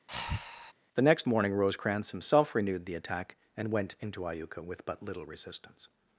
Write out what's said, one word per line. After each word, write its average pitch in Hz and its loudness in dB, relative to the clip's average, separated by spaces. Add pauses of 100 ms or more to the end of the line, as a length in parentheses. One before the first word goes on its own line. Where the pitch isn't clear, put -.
(960)
The 120 4
next 151 6
morning 107 4
Rosecrans 101 2
himself 143 4
renewed 95 0
the 90 -6
attack 90 -6 (200)
and 107 -4
went 101 0
into 101 -8
Iuka 82 -6
with 87 -10
but 85 -6
little 90 -8
resistance. - -14 (300)